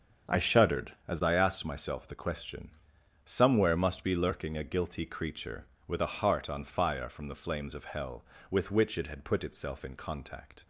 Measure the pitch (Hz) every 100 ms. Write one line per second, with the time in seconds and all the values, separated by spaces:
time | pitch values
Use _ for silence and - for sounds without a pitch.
0 | _ _ - 90 - 120 98 69 55 -
1 | - 80 82 87 95 - 80 71 - 65
2 | - - 90 78 - - - - _ _
3 | _ _ - - 127 120 90 85 92 -
4 | 95 87 87 85 80 78 73 90 85 -
5 | 82 - 80 - 60 57 - _ - 85
6 | 80 - 104 78 - 71 69 - 85 69
7 | 62 - 73 67 - 76 71 73 - 76
8 | 67 60 - - - 95 - 104 110 -
9 | 76 73 - 104 76 - 71 67 67 65
10 | - 73 67 - - -